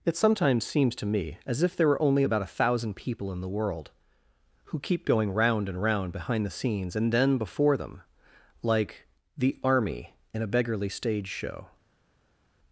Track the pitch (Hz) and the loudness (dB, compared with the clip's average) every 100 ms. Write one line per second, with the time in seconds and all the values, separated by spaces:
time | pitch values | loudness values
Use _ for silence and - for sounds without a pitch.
0 | - - 214 - 151 117 - 151 131 - | -2 2 2 4 4 2 2 2 2 0
1 | 104 107 80 - - 123 175 - 156 139 | -2 0 -2 -8 -6 0 0 2 2 4
2 | 147 139 127 110 95 - 120 120 110 98 | 4 4 2 2 -2 0 0 2 -2 -6
3 | - 117 98 90 92 104 107 82 73 _ | -6 -6 -6 -4 -4 -2 -2 -4 -10 _
4 | _ _ _ _ _ _ - 147 - 170 | _ _ _ _ _ _ -8 -8 -2 -2
5 | - 113 107 95 117 113 98 90 110 104 | 2 2 2 2 2 2 -2 -2 0 0
6 | 92 87 85 113 101 - 131 104 92 110 | -2 -6 -4 -2 -2 -4 -4 -2 -2 -2
7 | 113 117 139 131 107 - 147 131 64 95 | 0 2 2 0 -2 0 2 2 -4 -12
8 | - _ _ - _ _ 117 110 104 - | -20 _ _ -20 _ _ 0 2 0 -6
9 | _ _ _ - 131 - 131 131 101 62 | _ _ _ -2 -2 0 0 2 0 -4
10 | - _ _ 110 107 120 120 107 98 - | -10 _ _ -6 0 0 0 -2 -4 -4
11 | 120 107 95 - - - 92 _ _ _ | -2 -2 -4 -8 -8 -8 -16 _ _ _
12 | _ _ _ _ _ _ _ | _ _ _ _ _ _ _